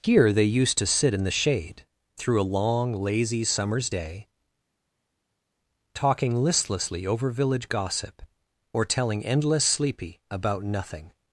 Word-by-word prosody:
Here 215 - +6
they 105 +3 +3
used 130 -1 +3
to 100 - -1
sit 140 - +4
in 95 -1 -1
the 95 0 0
shade 120 - -1 0.3
through 115 -4 +1
a 95 -1 -3
long 115 +5 0
lazy 110 +3 -1
summer's 110 +3 0
day, 90 +2 -8 1.7
talking 135 -3 +1
listlessly 100 - 0
over 120 +6 -1
village 130 -3 -2
gossip, 95 -2 -4 0.5
or 110 0 0
telling 110 -5 -1
endless 150 +4 +2
sleepy 115 - 0
about 100 0 -4
nothing. 90 -5 -7
110 Hz, 130 wpm, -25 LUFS, 100-130 Hz, 1.7 s, Here